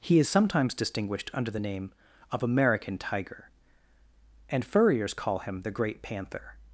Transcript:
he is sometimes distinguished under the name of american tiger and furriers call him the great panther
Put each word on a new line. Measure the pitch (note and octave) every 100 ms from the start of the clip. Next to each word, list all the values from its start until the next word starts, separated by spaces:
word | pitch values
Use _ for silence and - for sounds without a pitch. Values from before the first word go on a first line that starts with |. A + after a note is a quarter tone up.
he | - E3
is |
sometimes | C#3+ G3 G#3 E3+ C3
distinguished | - A2 - G2+ G2+ -
under | - A#2
the | G#2+
name | G#2 F#2+ F#2+ _ _ _ _
of | B2
american | A#2+ B2+ C3+ G#2+ - F#2+
tiger | - G2+ F#2+ - - _ _ _ _ _ _ _ - - -
and | C3+
furriers | A#2 G3+ A3+ B2 G2+
call | - - F#2+
him | - F#2+
the | G#2+
great | G2+ G#2+ -
panther | - G#2 F#2 - - - -